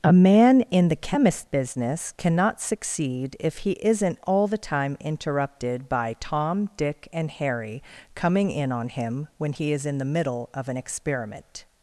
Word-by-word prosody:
A -, -, +7 dB
man 210 Hz, +8 st, +9 dB
in 180 Hz, -1 st, +6 dB
the 160 Hz, -, +2 dB
chemist 200 Hz, -, +1 dB
business 130 Hz, +2 st, -2 dB
cannot 180 Hz, +4 st, +2 dB
succeed 135 Hz, -, -3 dB
if 160 Hz, -1 st, -3 dB
he 195 Hz, -, -1 dB
isn't 210 Hz, -4 st, +1 dB
all 195 Hz, +3 st, +3 dB
the 220 Hz, +1 st, -1 dB
time 140 Hz, -6 st, -3 dB
interrupted 140 Hz, -4 st, -4 dB
by 115 Hz, -2 st, -2 dB
Tom, 170 Hz, +7 st, -2 dB
Dick 150 Hz, -2 st, -4 dB
and 165 Hz, -1 st, -3 dB
Harry 125 Hz, -4 st, -5 dB, 0.3 s
coming 195 Hz, +3 st, +2 dB
in 145 Hz, -5 st, -2 dB
on 120 Hz, 0 st, -4 dB
him 125 Hz, +4 st, -5 dB
when 150 Hz, -1 st, -3 dB
he 150 Hz, +1 st, -2 dB
is 145 Hz, -1 st, -3 dB
in 145 Hz, -1 st, -3 dB
the 135 Hz, -, -3 dB
middle 135 Hz, -5 st, -3 dB
of 135 Hz, 0 st, -7 dB
an 130 Hz, -, -4 dB
experiment. 125 Hz, -3 st, -6 dB
150 Hz, 165 wpm, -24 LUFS, 130-180 Hz, 0.3 s, man